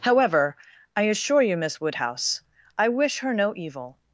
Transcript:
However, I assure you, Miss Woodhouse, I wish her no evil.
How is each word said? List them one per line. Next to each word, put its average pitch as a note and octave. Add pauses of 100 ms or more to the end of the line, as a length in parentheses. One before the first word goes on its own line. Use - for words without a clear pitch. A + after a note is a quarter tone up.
However, F#3+ (380)
I G#3
assure G#3+
you, G3
Miss D#3+
Woodhouse, B2+ (360)
I G#3+
wish C4+
her C4
no G#3
evil. C3+ (160)